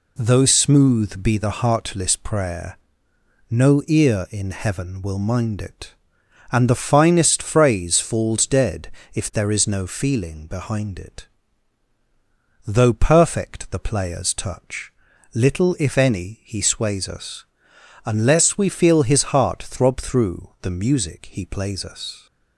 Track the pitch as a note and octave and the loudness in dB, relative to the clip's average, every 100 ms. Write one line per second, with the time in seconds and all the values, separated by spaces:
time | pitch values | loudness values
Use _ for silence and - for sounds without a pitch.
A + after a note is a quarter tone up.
0 | _ - A2+ B2+ C3+ - - C#3+ C3+ A#2 | _ -6 2 4 4 4 6 6 6 2
1 | G#2+ F#2+ G2+ G#2+ G#2 - A#2+ A2+ - G2+ | -2 -2 -2 0 -2 -2 0 0 -4 -6
2 | F#2 - - G#2+ F#2 E2+ E2+ - _ _ | -4 -4 -4 -4 -4 -6 -10 -16 _ _
3 | _ _ _ _ _ A2+ C3+ C#3+ C#3 D#3 | _ _ _ _ _ 2 4 4 2 2
4 | D3 G2+ F2 G#2 G2 - A2+ G2 F2+ F#2+ | 4 2 -4 -8 -8 -4 -4 -4 -8 -8
5 | G2 G2 G#2 A#2+ A2+ G2 F2 _ - _ | -6 -4 -2 -2 -2 -4 -10 _ -20 _
6 | _ _ _ _ - A#2+ A#2+ A#2+ - C#3+ | _ _ _ _ -4 0 2 0 4 4
7 | D#3+ F3 D3+ - - D#3+ D3+ G2+ F2 - | 6 4 2 0 0 4 4 2 -2 -2
8 | - A2+ A2+ A2 - C3+ A#2 E2 - - | -2 -2 -2 -2 0 2 0 -4 -14 -18
9 | - - - A2+ G#2 G#2 G#2+ G2 F#2 - | -10 -8 -4 -2 0 0 0 -2 -6 -4
10 | C#3 C3 E2+ D#2 D#2+ F#2+ - G#2+ G#2+ F2 | -4 -2 -6 -12 -12 -12 -6 -6 -6 -10
11 | - - - _ _ _ _ _ _ _ | -14 -20 -20 _ _ _ _ _ _ _
12 | _ _ _ _ _ _ - G#2 B2 A2 | _ _ _ _ _ _ -2 4 4 4
13 | - D#3+ E3 - - - - - - G#2 | 4 6 6 0 -8 -14 -10 -8 -4 -4
14 | F2+ F2 F2+ - G2 E2 _ - - _ | -4 -4 -6 -6 -8 -10 _ -14 -14 _
15 | _ _ _ A#2 C3 - F3+ F3 C#3+ - | _ _ _ 0 0 2 0 0 -2 2
16 | C3 G2 F2+ A2 _ G#2+ - - A2 G2 | 2 0 -6 -14 _ -4 -4 -2 -4 -4
17 | F2+ - - - _ _ _ _ - - | -8 -12 -14 -16 _ _ _ _ -20 -12
18 | - G#2+ A#2 D#3+ - - F#3+ - E3+ D#3+ | -4 0 2 4 2 0 -2 2 4 4
19 | A#2 C#3 - C#3+ G#2 - - - B2+ B2+ | 4 2 2 0 0 -4 -14 0 0 0
20 | - B2+ G#2 E2+ - _ F#2+ F2+ A2 C#3+ | -2 0 0 -4 -14 _ -8 -4 0 0
21 | F2+ - - - F2+ G#2 G2 F#2+ - - | -2 -12 -14 -12 -8 -6 -6 -8 -10 -12
22 | - - _ _ _ | -16 -16 _ _ _